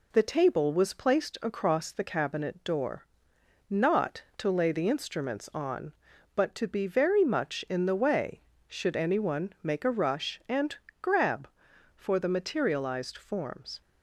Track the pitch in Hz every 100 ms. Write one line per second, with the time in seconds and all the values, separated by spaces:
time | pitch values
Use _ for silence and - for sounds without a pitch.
0 | _ 220 214 302 349 170 147 156 190 -
1 | 262 294 - - 226 - 185 160 - -
2 | 196 170 143 151 147 - - 156 127 -
3 | _ _ _ _ _ _ _ 196 262 277
4 | - - - - 208 185 165 156 180 277
5 | - 165 135 107 - 156 139 127 151 -
6 | _ - _ - 190 - 220 202 196 254
7 | 311 415 330 147 139 - - 180 180 190
8 | 269 208 - - _ _ _ - 180 139
9 | 165 202 208 147 196 - 156 151 254 226
10 | 147 147 - - - 262 294 - - _
11 | - 381 202 120 135 _ _ - _ _
12 | - 190 180 185 185 311 254 143 135 127
13 | 123 - - 202 139 - - - _ _